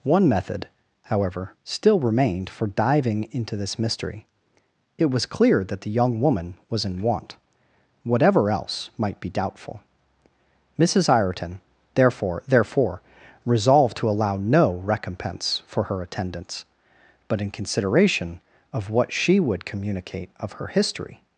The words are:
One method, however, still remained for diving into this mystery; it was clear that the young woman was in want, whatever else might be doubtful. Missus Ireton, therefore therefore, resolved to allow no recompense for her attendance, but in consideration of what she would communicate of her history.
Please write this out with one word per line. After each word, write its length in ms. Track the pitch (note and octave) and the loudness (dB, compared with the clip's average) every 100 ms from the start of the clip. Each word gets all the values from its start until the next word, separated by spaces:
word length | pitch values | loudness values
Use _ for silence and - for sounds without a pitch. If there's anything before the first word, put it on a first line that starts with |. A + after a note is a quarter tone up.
One 240 | B2+ F3+ F3+ | 4 4 6
method, 400 | G2 - F#2 - _ _ _ | 2 -2 -8 -10 _ _ _
however, 500 | - G#2 F#2+ F2+ F#2 _ | -2 0 0 -4 -10 _
still 360 | - - G#3+ G3+ | -12 2 2 4
remained 500 | B2 A2+ C3 F2+ F#2+ | 2 2 2 0 -6
for 160 | - | -6
diving 640 | A2 G2 A2+ D3 B2+ G#2+ A2 | -4 0 2 2 2 -2 -4
into 260 | C3 A2 | -6 -6
this 220 | G#2 G2+ - | -6 -6 -4
mystery; 480 | A2 - E2+ G#2 _ _ _ _ _ _ _ - | -4 -4 -8 -10 _ _ _ _ _ _ _ -2
it 140 | D#3+ | 0
was 160 | B2+ - | 0 -4
clear 360 | - B3 C#3 | 2 2 2
that 180 | F#2+ G2 | 0 -6
the 100 | G#2+ | -4
young 280 | A2 B2 A2+ | 0 0 2
woman 360 | C#3+ G#2 F2 F2+ _ | 0 0 -4 -12 _
was 140 | A2 | -4
in 180 | G2+ F#2 | -4 -2
want, 320 | A2 G2+ - - _ _ _ _ _ _ | -2 -4 -8 -20 _ _ _ _ _ _
whatever 460 | A#2 A#2 D#3+ F#3+ G#2 | -2 4 4 4 2
else 400 | G2+ - - - - | 0 -4 -10 -12 -4
might 220 | G#2 - | -4 -4
be 100 | F#2 | -6
doubtful. 540 | G2+ F#2+ - - - _ _ _ _ _ _ _ _ _ | -4 -4 -6 -16 -16 _ _ _ _ _ _ _ _ _
Missus 320 | - E3+ G#3 E3 | 0 2 4 4
Ireton, 520 | A#2+ F#2+ F2+ E2+ F#2+ _ _ _ | 4 2 -4 -8 -12 _ _ _
therefore 480 | - B2+ - G2 E2+ - | 4 4 4 -4 -4 2
therefore, 560 | B2+ G#2+ - A2 F2+ _ - - _ | 2 4 0 0 -4 _ -20 -20 _
resolved 500 | A#2+ A#2+ A2 C#3+ B2 - | 0 2 4 4 4 0
to 120 | A2+ | -2
allow 280 | G#2 G#2 G2 | 0 0 -2
no 340 | G2+ D#3 C3+ | 2 4 4
recompense 880 | F2+ F#2+ G#2 - F2+ F#2+ F2 - - _ | 0 -2 -2 -4 -8 -10 -8 -6 -6 _
for 160 | - F#2+ | -4 -2
her 100 | F#2+ | -4
attendance, 640 | F2 - F#2 F2 E2+ - - _ _ _ _ _ _ | -6 -6 -6 -8 -12 -16 -18 _ _ _ _ _ _
but 140 | G#2+ | -4
in 100 | G2+ | -4
consideration 880 | - G2 - G2 C3+ G3 - E2+ F2 _ _ _ | -6 -4 -2 2 2 2 0 -6 -10 _ _ _
of 180 | B2 G2 | -8 -2
what 200 | A2 - | 0 0
she 300 | - - G3 | -2 2 2
would 240 | D3 F2+ | 2 -2
communicate 680 | - G2+ G2+ F#2+ - F#2 F2+ _ | -6 -6 -4 -6 -6 -12 -12 _
of 140 | G#2 | -10
her 160 | - F2+ | -8 -2
history. 540 | F#3+ G#3 - - - _ | 0 0 -4 -12 -14 _